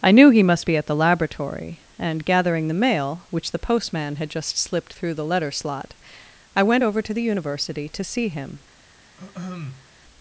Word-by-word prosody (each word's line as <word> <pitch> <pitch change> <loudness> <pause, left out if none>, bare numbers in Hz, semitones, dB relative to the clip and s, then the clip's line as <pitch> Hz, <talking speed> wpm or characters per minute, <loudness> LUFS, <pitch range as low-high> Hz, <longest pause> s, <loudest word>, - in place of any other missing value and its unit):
I 190 - +7
knew 275 +7 +11
he 220 -4 +7
must 175 -2 +2
be 165 -2 +2
at 150 - -3
the 150 - -1
laboratory, 155 - -1 0.2
and, 160 -2 -4
gathering 175 -3 +1
the 160 - -2
mail, 175 - 0
which 165 -2 -4
the 170 - -5
postman 165 -11 -3
had 155 0 -6
just 155 0 -5
slipped 170 -2 -2
through 170 -2 -6
the 155 -1 -6
letter 160 -3 -1
slot, 140 -1 -7 0.6
I 195 - +4
went 240 +4 +4
over 220 -2 +1
to 215 0 -7
the 235 - -3
University 155 -8 -4
to 195 - -8
see 235 +4 -3
him. 140 - -10
165 Hz, 180 wpm, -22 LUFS, 150-195 Hz, 0.6 s, knew